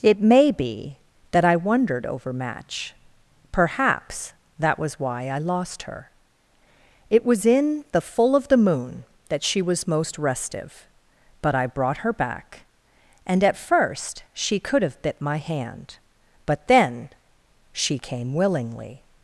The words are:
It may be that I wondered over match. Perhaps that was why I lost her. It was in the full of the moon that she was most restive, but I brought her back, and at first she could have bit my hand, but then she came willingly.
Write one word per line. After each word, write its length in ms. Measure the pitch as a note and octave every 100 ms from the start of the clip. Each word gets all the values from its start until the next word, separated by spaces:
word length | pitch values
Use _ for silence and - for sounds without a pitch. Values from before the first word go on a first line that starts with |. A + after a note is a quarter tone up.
It 200 | A3+ G#3
may 300 | G#3+ B3+ D4
be 460 | G3+ B2 G#2 C#3+ C#3 _ _ _
that 140 | F3
I 100 | F3
wondered 500 | E3+ F#3+ A#3+ B3 B2
over 280 | - C3 C3
match. 640 | B2+ B2 - - - - - - _ _ _ _
Perhaps 840 | G3 E3+ - C4+ - - - - _ _ -
that 220 | D#3 -
was 200 | D#3 -
why 280 | C3+ B2 C3
I 100 | C#3
lost 460 | D#3+ F3+ F#3 -
her. 260 | - - - _ _ _ _ _ _ _ _ _ _
It 160 | A3
was 200 | A#3+ A3+
in 380 | A3 C4 D4 D4+ -
the 100 | -
full 360 | - - A#3+ C#4
of 120 | C4
the 100 | C4
moon 460 | G3+ C#3+ B2 B2 - _ _
that 140 | C#3+
she 180 | - G3+
was 260 | F3 F3 -
most 300 | D#3 D#3+ -
restive, 680 | D3 B2+ - - - - - _ _ _ _ _
but 140 | D#3 C3
I 100 | B2+
brought 320 | C#3 C3 C3
her 160 | A3+
back, 500 | A3 B2 - - - _ _ _ _ _ _ -
and 180 | F#3
at 140 | G3 -
first 680 | - E4+ F3 C#3+ - - -
she 260 | - - G3+
could 220 | - C#4
have 200 | F3 -
bit 180 | D3+ -
my 180 | D3 D3+
hand, 580 | D3 D#3 A2+ G2 - - _ _ _ _ -
but 220 | D3 -
then 420 | B3+ D3+ A#2+ D3+ - _ _ _ _ _
she 260 | - - C#3
came 360 | - B2 B2
willingly. 680 | D3 G3 E3 A#2 A2+ G#2+ C3 _ _